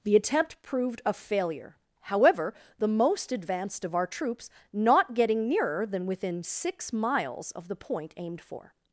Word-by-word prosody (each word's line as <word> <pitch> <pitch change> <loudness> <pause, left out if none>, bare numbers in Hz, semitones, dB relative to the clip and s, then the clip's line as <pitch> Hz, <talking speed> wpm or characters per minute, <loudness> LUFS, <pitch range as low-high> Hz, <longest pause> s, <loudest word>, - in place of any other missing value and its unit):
The 210 0 +4
attempt 300 +10 +3
proved 250 -3 -3
a 210 - +2
failure, 185 -7 -3 0.3
however, 210 - +4 0.2
the 215 - +2
most 240 - +2
advanced 190 -3 -4
of 180 - -7
our 175 +1 +1
troops 240 - -6 0.2
not 240 - +5
getting 225 -2 +2
nearer 305 - +1
than 190 -4 -4
within 185 -2 -4
six 350 - -5
miles 230 +3 -1
of 170 - -14
the 200 - -5
point 160 -2 -7
aimed 170 -1 -9
for. - - -15
215 Hz, 160 wpm, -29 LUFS, 185-250 Hz, 0.3 s, not